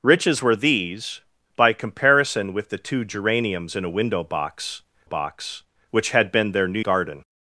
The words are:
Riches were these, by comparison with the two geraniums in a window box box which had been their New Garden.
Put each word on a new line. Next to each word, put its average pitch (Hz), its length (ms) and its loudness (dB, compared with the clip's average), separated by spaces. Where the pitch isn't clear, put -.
Riches 156 380 4
were 120 140 4
these, 104 640 -4
by 117 180 6
comparison 123 800 2
with 101 160 -6
the 101 100 -6
two 123 260 -4
geraniums 101 720 -2
in 95 100 -4
a 87 40 -4
window 98 340 -2
box - 580 -8
box - 580 -8
which 113 180 0
had 107 220 2
been 107 200 2
their 98 140 2
New 95 160 -4
Garden. 90 400 -2